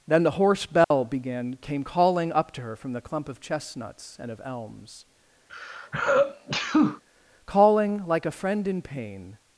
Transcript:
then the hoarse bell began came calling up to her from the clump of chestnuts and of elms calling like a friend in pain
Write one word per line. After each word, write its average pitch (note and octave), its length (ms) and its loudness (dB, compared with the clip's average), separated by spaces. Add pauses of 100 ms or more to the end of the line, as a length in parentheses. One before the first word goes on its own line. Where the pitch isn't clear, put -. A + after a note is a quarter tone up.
then D#3+ 160 6
the D#3+ 80 4
hoarse G3 340 2
bell D3+ 400 4
began B2 500 -6
came C#3+ 280 -6
calling F3 520 2
up D#3 200 0
to - 80 -12
her A2+ 160 -10
from C3 160 -10
the A#2+ 80 -6
clump D3+ 280 -8
of B2+ 120 -14
chestnuts - 800 -10
and A#2+ 120 -10
of G#2+ 140 -12
elms A2+ 600 -14 (2500)
calling G#3 600 4
like E3 200 0
a D3+ 60 -2
friend G3 380 -4
in F#3 140 -2
pain G2+ 560 -12 (180)